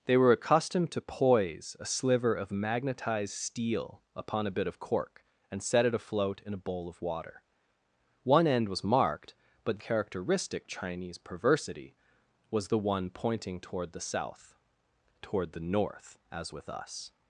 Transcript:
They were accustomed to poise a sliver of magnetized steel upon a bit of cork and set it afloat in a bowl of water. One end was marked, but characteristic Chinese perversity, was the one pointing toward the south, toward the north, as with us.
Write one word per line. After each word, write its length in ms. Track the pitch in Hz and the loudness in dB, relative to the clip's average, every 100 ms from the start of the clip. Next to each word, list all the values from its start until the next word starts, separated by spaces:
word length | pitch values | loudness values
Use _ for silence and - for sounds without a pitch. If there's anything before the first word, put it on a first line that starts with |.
They 120 | - 127 | 4 6
were 140 | 127 | 8
accustomed 600 | 113 - 156 - 185 170 | 6 6 4 4 -2 0
to 100 | 123 | -4
poise 720 | - - 131 120 92 78 - - | -8 0 4 6 4 -6 -14 -12
a 60 | |
sliver 480 | - - 131 123 120 | -6 -2 2 2 2
of 180 | 92 98 | 0 -2
magnetized 840 | 101 107 120 135 123 - 110 101 | -4 -2 -2 -4 -4 -4 -2 -4
steel 680 | - - - 117 101 64 - _ | -6 -10 -4 -2 -2 -4 -12 _
upon 320 | - - 107 104 | -12 -4 -2 -2
a 40 | |
bit 140 | 98 | -2
of 140 | 87 - | -4 -6
cork 440 | - 107 - - _ _ _ | -2 -2 -2 -12 _ _ _
and 100 | 98 | -8
set 240 | - 120 | 2 4
it 80 | 120 | 4
afloat 480 | 113 - 107 98 98 | 0 -2 -2 0 -2
in 80 | 104 | -8
a 100 | 101 | -8
bowl 260 | 92 90 87 | -6 -6 -6
of 120 | - | -6
water. 420 | 87 82 - - _ _ _ _ _ _ _ _ | -4 -4 -8 -16 _ _ _ _ _ _ _ _
One 240 | 127 147 165 | 4 6 6
end 200 | 123 107 | 4 2
was 160 | 92 | -2
marked, 520 | 98 127 92 73 - _ _ _ | 2 4 4 0 -10 _ _ _
but 180 | - 104 | -4 -4
characteristic 880 | - 113 101 95 101 185 - 90 - | -2 -2 -2 -6 -2 -2 -2 -8 -8
Chinese 520 | - 92 87 90 85 | -8 -6 -6 -8 -12
perversity, 760 | - 90 120 151 - 80 67 _ _ _ _ _ _ | -12 0 2 2 0 -12 -14 _ _ _ _ _ _
was 180 | 110 90 | -2 2
the 120 | 113 | 0
one 300 | 101 98 92 | 2 0 -2
pointing 500 | - 117 113 101 90 | -4 -2 -2 -6 -8
toward 320 | - 95 85 | -6 -6 -6
the 80 | 85 | -8
south, 560 | - 101 65 - - _ _ _ _ _ _ _ | -6 -6 -6 -10 -20 _ _ _ _ _ _ _
toward 300 | - 101 85 | -4 -2 -2
the 80 | 85 | -6
north, 580 | 82 101 95 - - - _ | 0 2 0 -4 -20 -20 _
as 220 | 85 82 | -10 -10
with 160 | 73 - | -12 -10
us. 420 | - - - - _ | -10 -10 -14 -14 _